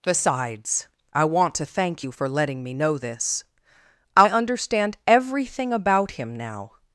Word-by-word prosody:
"Besides, 125 -11 0 0.3
I 155 +2 +3
want 170 0 +2
to 155 - -2
thank 170 -1 -3
you 135 -2 -8
for 135 +2 -4
letting 140 -2 -2
me 125 0 -9
know 155 +2 0
this. 120 -3 -3 0.7
I 195 +2 +10
understand 230 -3 0
everything 255 +1 +2
about 195 -2 +2
him 120 -3 -10
now!" 110 -4 -11
155 Hz, 145 wpm, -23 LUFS, 130-210 Hz, 0.7 s, I